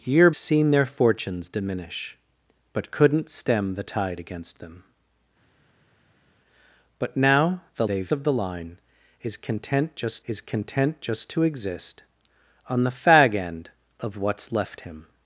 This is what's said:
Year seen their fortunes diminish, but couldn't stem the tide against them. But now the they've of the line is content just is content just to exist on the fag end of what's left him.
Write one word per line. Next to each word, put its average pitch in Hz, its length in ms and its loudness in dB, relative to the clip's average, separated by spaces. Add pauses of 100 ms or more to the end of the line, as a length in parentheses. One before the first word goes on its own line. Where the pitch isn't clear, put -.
Year 160 320 6
seen 151 360 2
their 143 140 4
fortunes 107 640 0
diminish, 95 680 -8 (540)
but - 200 -6
couldn't 147 380 2
stem 101 460 -2
the 98 80 -6
tide 95 340 -4
against 85 440 -12
them. 87 220 -18 (2250)
But - 180 -6
now 143 440 4 (160)
the - 100 2
they've 98 300 -2
of 143 100 -2
the 147 100 0
line 90 460 -4 (440)
is 110 140 -8
content 139 600 -4
just - 300 -8
is - 140 -6
content 135 600 -2
just - 300 -8
to 160 120 -2
exist 113 600 -6 (640)
on 127 160 0
the 127 60 0
fag 135 440 6
end 85 360 -6 (280)
of 104 180 -8
what's 101 360 -4
left 104 280 -2
him. 80 280 -16 (180)